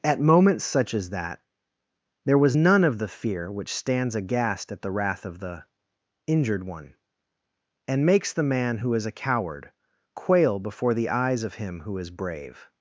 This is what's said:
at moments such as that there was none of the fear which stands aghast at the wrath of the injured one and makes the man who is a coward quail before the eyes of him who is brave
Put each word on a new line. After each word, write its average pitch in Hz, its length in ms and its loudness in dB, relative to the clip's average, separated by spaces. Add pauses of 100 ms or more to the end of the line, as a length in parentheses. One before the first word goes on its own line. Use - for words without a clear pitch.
at 147 160 2
moments 165 440 6
such - 300 0
as 98 180 -2
that 85 300 -8 (840)
there 139 120 4
was 139 200 4
none 180 300 6
of 120 140 0
the 104 100 -4
fear 92 420 -6
which 101 240 -8
stands 127 400 -2
aghast 107 580 -2
at 95 100 -10
the 98 80 -4
wrath 98 340 -2
of 87 140 -10
the 87 260 -10 (640)
injured 113 380 0
one 78 300 -12 (920)
and 135 180 0
makes 190 280 2
the 165 100 -2
man 123 360 0
who 117 160 -2
is 110 120 0
a 110 60 -4
coward 92 600 -4 (420)
quail 156 460 2
before 107 340 -2
the 113 160 0
eyes 123 340 0
of 104 120 -6
him 92 260 -8
who 98 160 -8
is 87 140 -8
brave 82 580 -8 (120)